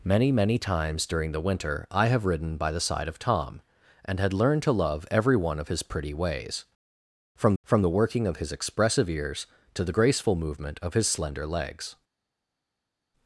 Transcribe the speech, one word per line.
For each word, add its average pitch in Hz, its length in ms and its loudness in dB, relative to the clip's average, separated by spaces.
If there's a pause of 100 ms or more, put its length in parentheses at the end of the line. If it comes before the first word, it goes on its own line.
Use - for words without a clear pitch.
Many, 110 280 4
many 113 260 4
times 78 480 -2
during 80 260 -2
the 78 120 -4
winter 85 480 -2
I 107 160 2
have 120 180 2
ridden 80 320 0
by 78 140 -2
the 82 80 -4
side 73 280 -2
of 80 120 -10
Tom, 76 420 -2 (420)
and 95 160 -4
had 95 140 2
learned 135 300 2
to 156 80 2
love 80 400 0
every 110 260 4
one 82 220 0
of 76 80 -6
his 85 160 -4
pretty 73 300 -6
ways, 78 520 -4 (680)
from 107 180 4 (100)
from 110 180 4
the 90 100 4
working 107 380 0
of 82 80 -2
his 73 160 -6
expressive 107 560 0
ears 73 380 -6 (280)
to 90 120 -2
the 90 60 -2
graceful 110 440 2
movement 73 460 -6
of 87 120 -6
his 113 140 2
slender 76 380 -4
legs. - 520 -6 (1300)